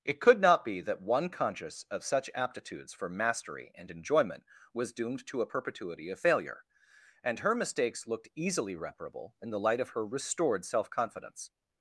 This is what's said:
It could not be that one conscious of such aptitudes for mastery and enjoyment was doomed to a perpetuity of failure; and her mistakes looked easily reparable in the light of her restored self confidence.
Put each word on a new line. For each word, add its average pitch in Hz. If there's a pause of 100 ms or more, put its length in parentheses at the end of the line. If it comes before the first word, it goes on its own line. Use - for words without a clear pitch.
It 143
could 240
not 180
be 95
that 95
one 131
conscious 98
of 101
such -
aptitudes 113
for -
mastery 90
and 90
enjoyment 85 (300)
was 120
doomed 120
to 131
a 104
perpetuity 85
of 92
failure; 113 (580)
and 117
her 208
mistakes 147
looked 113
easily 156
reparable 78
in 117
the 107
light 113
of 120
her 110
restored 117
self 107
confidence. - (320)